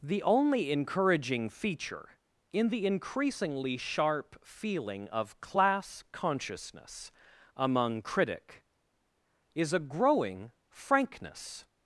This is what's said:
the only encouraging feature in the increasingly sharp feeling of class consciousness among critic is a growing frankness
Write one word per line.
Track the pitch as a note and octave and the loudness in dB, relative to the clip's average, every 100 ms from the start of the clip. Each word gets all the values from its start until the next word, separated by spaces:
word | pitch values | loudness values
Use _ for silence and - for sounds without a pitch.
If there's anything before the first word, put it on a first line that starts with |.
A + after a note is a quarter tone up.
the | C#3+ G3+ | -2 0
only | - A#3+ D4 C4+ C#3+ | 4 4 6 2 2
encouraging | D3 C#3 F#3 F#3+ E3 B2+ B2 A2 | 0 0 2 4 4 2 -2 -2
feature | - G#3+ E3 - E2 - - _ _ _ | -2 -4 -2 -8 -10 -14 -20 _ _ _
in | G3 A3+ | 0 2
the | A3+ F#3+ | 2 0
increasingly | F#3+ - C4 C#4 - F3+ C#3 C3 B2+ | 0 -2 -2 -2 0 -4 -2 -2 -4
sharp | - - D3+ D3+ - - | -4 0 2 0 -6 -18
feeling | - - G#3+ F3+ G#2 G2 G2+ | -20 -8 -4 -2 -4 -6 -4
of | A2+ G#2+ - | -4 -4 -8
class | - G3 G3 G3 - - - | -2 4 4 2 -4 -16 -16
consciousness | - F3 C3+ - F#2 - - - - - _ - - - | -4 -2 -2 -4 -10 -12 -18 -18 -16 -18 _ -20 -20 -20
among | - C3 B2+ A#2 A2 | -2 2 4 2 0
critic | - - C#3+ E2+ - - _ _ _ _ _ _ _ _ _ | -2 0 2 0 -10 -20 _ _ _ _ _ _ _ _ _
is | - D#3+ | -4 0
a | F3 | 0
growing | C#3+ D3+ B3+ C#4+ G#2+ F#2+ A2+ _ _ | -2 2 4 4 0 -4 -12 _ _
frankness | - - C#4 C4+ - - - - - - _ | -20 2 2 2 -6 -12 -12 -14 -14 -18 _